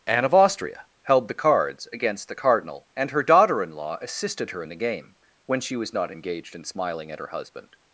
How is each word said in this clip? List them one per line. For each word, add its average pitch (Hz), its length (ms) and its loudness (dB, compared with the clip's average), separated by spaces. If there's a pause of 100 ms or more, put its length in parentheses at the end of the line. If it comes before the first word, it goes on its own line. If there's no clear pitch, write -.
Anne 120 180 2
of 131 80 2
Austria 190 540 2 (160)
held 127 240 4
the 113 60 -6
cards 78 600 0
against 110 340 -4
the - 80 -10
cardinal, 80 600 2
and 135 160 -2
her 143 100 0
daughter 165 400 6
in 85 100 -4
law 76 300 -6
assisted 127 480 -6
her 87 140 -8
in 80 80 -10
the 85 60 -12
game, 101 400 -6 (300)
when 131 140 0
she 127 160 -6
was 113 160 -6
not 92 180 -2
engaged 85 460 -8
in 80 80 -16
smiling 82 460 -6
at 76 80 -10
her 73 100 -12
husband. - 480 -12 (180)